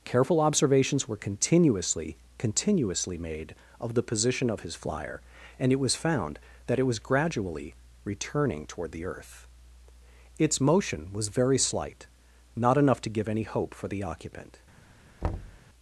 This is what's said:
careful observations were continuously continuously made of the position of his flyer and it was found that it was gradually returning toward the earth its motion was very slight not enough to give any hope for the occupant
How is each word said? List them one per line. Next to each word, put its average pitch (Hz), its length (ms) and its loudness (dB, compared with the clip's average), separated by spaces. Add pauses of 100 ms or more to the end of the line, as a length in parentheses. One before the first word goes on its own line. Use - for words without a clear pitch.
careful 151 380 4
observations 139 680 4
were 107 100 -6
continuously 98 1000 2 (220)
continuously 107 800 0
made 78 360 -8 (240)
of 117 140 -6
the 117 100 2
position 120 460 0
of 104 140 -2
his 85 120 -10
flyer 76 460 -8 (380)
and 127 140 2
it 135 80 2
was 127 140 0
found 110 440 -2 (300)
that 120 100 2
it 131 60 2
was 123 140 0
gradually 107 760 -2 (280)
returning 101 640 -2
toward 82 260 -8
the 82 120 -8
earth - 420 -12 (920)
its 156 200 2
motion 131 540 2
was 104 160 -4
very 127 300 2
slight - 480 -4 (500)
not 123 220 4
enough 143 240 4
to 117 80 -6
give 107 180 -4
any 107 140 -2
hope 101 320 -4
for - 140 -10
the 98 140 -4
occupant - 580 -10 (1200)